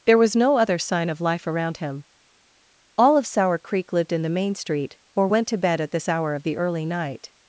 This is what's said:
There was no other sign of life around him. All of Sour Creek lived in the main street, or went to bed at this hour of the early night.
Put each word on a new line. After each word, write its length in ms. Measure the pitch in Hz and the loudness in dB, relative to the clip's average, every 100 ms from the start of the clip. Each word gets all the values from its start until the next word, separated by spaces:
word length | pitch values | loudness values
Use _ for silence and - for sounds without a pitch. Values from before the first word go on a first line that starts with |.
There 120 | - 226 | 4 4
was 180 | 226 | 4
no 220 | 226 254 277 | 4 2 2
other 220 | 220 175 | 2 0
sign 300 | - 180 170 | -2 -2 -2
of 120 | 156 | -2
life 240 | 170 170 | -2 -2
around 320 | - 165 165 165 | -4 -4 -4 -6
him. 280 | 151 139 - _ _ _ _ _ _ _ _ - | -8 -8 -14 _ _ _ _ _ _ _ _ 2
All 200 | 254 302 | 4 4
of 100 | 247 | 2
Sour 300 | - 190 170 | 0 2 0
Creek 360 | - 196 185 | -2 -4 0
lived 180 | 175 170 | -2 0
in 100 | 165 | -2
the 80 | 160 | 0
main 260 | 175 202 | -2 -2
street, 420 | 196 - 147 139 - _ | -4 -4 -4 -4 -10 _
or 120 | - 190 | 0 2
went 220 | 220 226 | 2 0
to 100 | 208 | -2
bed 220 | 180 165 | 0 0
at 120 | 156 | -2
this 160 | 165 - | -4 -2
hour 260 | 165 156 | -2 -2
of 100 | 147 | -4
the 120 | 156 151 | -4 -4
early 300 | 180 170 160 | -2 -2 -4
night. 460 | 175 156 123 - _ | -4 -6 -8 -16 _